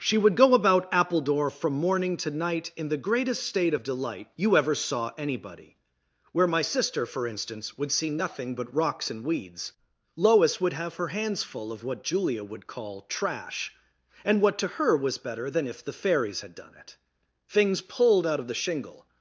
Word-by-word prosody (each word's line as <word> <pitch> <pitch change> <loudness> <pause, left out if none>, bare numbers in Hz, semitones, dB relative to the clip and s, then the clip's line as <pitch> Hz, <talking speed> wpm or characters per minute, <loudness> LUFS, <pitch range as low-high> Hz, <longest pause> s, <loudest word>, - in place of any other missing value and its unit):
She 220 - +3
would 215 -1 +6
go 255 +3 +8
about 185 -5 +4
Appledore 150 -5 +2
from 145 +2 -2
morning 180 +4 0
to 155 - -3
night 165 +2 -3
in 155 -2 -5
the 150 +3 -3
greatest 245 +2 +1
state 170 -5 +1
of - - 0
delight 135 0 -5
you 200 +4 +3
ever 155 - +5
saw 115 -4 -2
anybody; 145 -5 -7 0.6
where 180 +1 +4
my 165 -1 +2
sister, 255 - 0
for 120 0 -4
instance, 110 0 -7
would 145 +1 -3
see 160 +2 +2
nothing 125 -4 -4
but 125 0 -7
rocks 160 +3 0
and 110 +2 -9
weeds, 90 - -4 0.4
Lois 215 +2 +5
would 180 -1 +2
have 170 0 -6
her 175 -2 -3
hands 210 -1 -2
full 110 +1 -8
of 115 - -12
what 125 -4 -6
Julia 130 - -1
would 105 +2 -12
call 100 -2 -10
trash, - - -4 0.5
and 210 0 +3
what 205 -1 +4
to 195 - 0
her 310 - +4
was 135 -3 -1
better 115 +4 -6
than 165 -3 0
if 120 - -9
the - - -7
fairies - - 0
had - - -14
done - - -17
it. - - -19 0.5
Things 195 -2 +3
pulled 205 -3 +4
out 150 -2 0
of 125 - -7
the 120 - -4
shingle - - -4
160 Hz, 195 wpm, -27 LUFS, 130-190 Hz, 0.6 s, go